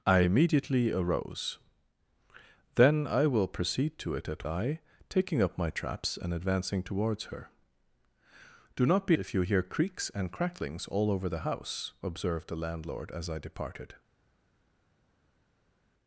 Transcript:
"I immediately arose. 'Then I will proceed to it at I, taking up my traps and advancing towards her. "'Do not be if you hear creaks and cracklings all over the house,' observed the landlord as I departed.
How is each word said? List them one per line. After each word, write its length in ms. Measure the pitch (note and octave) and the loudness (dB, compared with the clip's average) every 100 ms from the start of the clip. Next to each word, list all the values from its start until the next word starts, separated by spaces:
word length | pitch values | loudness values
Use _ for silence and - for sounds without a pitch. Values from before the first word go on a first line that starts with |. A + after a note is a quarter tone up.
"I 160 | - F#2 | 6 6
immediately 720 | F2+ G#2 E3 D3 - C3 A#2+ | 6 4 4 2 2 0 2
arose. 640 | F#2 F2 D2+ - - - - _ _ _ _ _ _ _ - - _ _ | 0 0 0 -2 -8 -8 -10 _ _ _ _ _ _ _ -20 -20 _ _
'Then 300 | - C3 D3+ D3+ | 6 6 6 0
I 200 | A2+ D3+ | 2 2
will 220 | A#2+ F#2 | 2 0
proceed 500 | - F2 - D3+ - | 0 -4 -2 -2 -4
to 160 | E2+ | -4
it 140 | C#2+ - | -4 -4
at 180 | D2+ | -6
I, 340 | D2 E2+ A#2 D#3+ _ _ - | -4 -2 -2 -4 _ _ -2
taking 320 | F#3+ F#3 C#3+ | -2 0 2
up 160 | F#2 - | 2 2
my 120 | E2 | -2
traps 460 | - C2 - - | -2 -6 -6 -6
and 180 | - F2 | -4 -4
advancing 480 | E2+ F#2 F#2+ - G2 | -2 0 0 0 -4
towards 440 | - G2 A2 G#2+ | -2 -2 0 -2
her. 240 | - - - _ _ _ _ _ _ _ _ - - - _ - | -6 -12 -14 _ _ _ _ _ _ _ _ -20 -20 -20 _ 0
"'Do 80 | |
not 200 | B2+ F#3+ | 4 4
be 120 | - D#3+ | 4 2
if 180 | F#2 | 2
you 80 | G2 | 0
hear 180 | F2+ G2 | 2 2
creaks 480 | - - F#3+ - - | 0 0 -2 -2 -6
and 240 | G2+ F#2 | -4 -6
cracklings 540 | - F3 F3 C#2+ E2 - | -2 -4 -2 -8 -6 -4
all 240 | G2 G#2+ | 0 2
over 180 | G2 F#2 | 0 -2
the 160 | E2 | -2
house,' 480 | A#2 C3 - - - _ | -4 -6 -6 -10 -10 _
observed 480 | F#2 F2 F#2 E2 - | -8 -4 -2 -2 -4
the 80 | D#2+ | -6
landlord 540 | E2 E2 D#2 B1 - | -4 -6 -6 -8 -8
as 180 | E2+ E2+ | -6 -6
I 80 | D#2+ | -6
departed. 600 | E2 - C#2 - C2 - _ _ _ _ _ _ _ _ _ _ _ _ _ _ _ _ _ _ _ _ | -8 -8 -8 -8 -14 -16 _ _ _ _ _ _ _ _ _ _ _ _ _ _ _ _ _ _ _ _